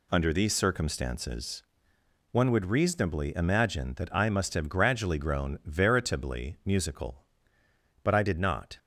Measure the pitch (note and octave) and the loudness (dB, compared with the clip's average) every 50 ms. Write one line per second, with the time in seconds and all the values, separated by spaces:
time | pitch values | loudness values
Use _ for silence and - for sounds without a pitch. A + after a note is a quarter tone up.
0 | _ _ F#2+ F2 E2 E2 D#2 F2+ G#2+ G#2+ - - - F#2+ F2 - D#2+ D2+ - - | _ _ 0 2 2 2 2 2 0 0 2 2 2 0 0 0 -2 -4 -2 -2
1 | B1+ B1 A#1+ - - - A#1+ A#1 - - - - _ _ _ _ _ _ _ _ | -4 -4 -4 -6 -6 -8 -8 -8 -8 -10 -12 -14 _ _ _ _ _ _ _ _
2 | _ _ _ _ _ _ - A#2 B2+ C3 A#2+ A2 F#2 F2+ G#2+ C#3+ E3+ F3+ E3+ - | _ _ _ _ _ _ 2 2 4 4 4 2 2 2 2 2 2 2 2 0
3 | G#2+ E2 D#2 D#2 D2 D2 - F2+ E2+ F2 G2 A2 A#2 A2 - D#2+ C2 C2 C2 - | 0 0 0 -2 -2 -2 0 0 2 2 4 4 2 2 0 -4 -4 -4 -4 -6
4 | F#2 - - F#2 G#2+ A2+ G2 G2 F#2 - - F#2 D2+ D2 - F#2 G2+ B2 C3 A2 | -6 -4 0 0 0 2 2 0 -2 -2 -2 -4 -4 -2 2 2 2 2 2 0
5 | A2 F2+ E2 D2 C#2 D#2 D2 C#2 C#2 C#2 C#2 - _ - C#2+ E2+ F#2+ G#2+ B2 B2 | -2 -2 -2 -2 0 -2 -2 -2 -2 -4 -6 -8 _ -8 0 4 4 4 4 2
6 | A#2 - - C2+ - C2+ B1 B1 A#1+ C#2 F2 - _ F#2+ G2 F#2+ E2 D#2+ C#2+ - | 2 -2 -4 -4 -4 -6 -6 -6 -8 -8 -10 -8 _ 0 0 0 0 -2 -6 -6
7 | C2 A#1+ - - _ _ _ _ _ _ _ _ _ _ _ _ _ _ _ _ | -8 -10 -10 -14 _ _ _ _ _ _ _ _ _ _ _ _ _ _ _ _
8 | _ G#2 G2 G#2 G#2 F#2+ F2+ D#2 F#2+ F#2+ D2 G#1+ G1+ _ - - _ | _ 2 2 2 2 2 0 0 0 0 0 -2 -6 _ -20 -20 _